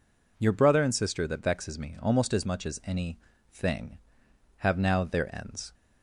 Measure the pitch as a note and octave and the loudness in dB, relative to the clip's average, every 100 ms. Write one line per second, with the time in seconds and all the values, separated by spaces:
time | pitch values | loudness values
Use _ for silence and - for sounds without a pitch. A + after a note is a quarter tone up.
0 | _ _ _ _ A2 G#2 C#3+ D3 C#3+ - | _ _ _ _ 0 6 6 6 2 0
1 | G2+ - D#2+ D2+ - F2 - D#2 D2 - | -2 -2 -4 -2 -2 -2 -4 -10 -10 -4
2 | G2+ B2+ A#2+ G#2 F#2 F2+ D#2+ D2 - F2+ | 2 2 2 0 -2 -4 -4 -8 -4 -4
3 | E2+ E2 _ _ _ - F#2+ B1+ - - | -4 -8 _ _ _ -4 -2 -2 -8 -16
4 | _ _ _ _ _ _ G2 F#2 F#2+ F#2+ | _ _ _ _ _ _ 0 2 2 2
5 | F2 F2 D2 - - - - _ _ _ | 2 -2 -2 -6 -12 -14 -16 _ _ _